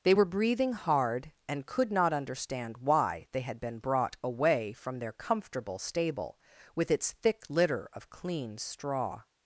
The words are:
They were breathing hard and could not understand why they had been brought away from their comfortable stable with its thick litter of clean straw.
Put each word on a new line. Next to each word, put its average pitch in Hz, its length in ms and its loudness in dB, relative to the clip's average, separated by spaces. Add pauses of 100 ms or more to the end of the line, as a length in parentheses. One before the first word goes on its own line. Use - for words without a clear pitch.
They 185 100 8
were 196 140 8
breathing 226 480 2
hard 139 600 0 (140)
and 143 200 -6
could 254 240 0
not 180 220 4
understand 127 640 -6
why 120 560 2
they 131 80 -2
had 117 180 -8
been 117 200 -8
brought 131 440 0
away 127 500 0
from 127 260 -10
their 113 140 -6
comfortable - 680 -6
stable 151 600 -4 (360)
with 165 160 0
its - 220 2
thick - 360 0
litter 143 440 0
of - 160 -16
clean 139 500 -6
straw. 120 640 -4 (240)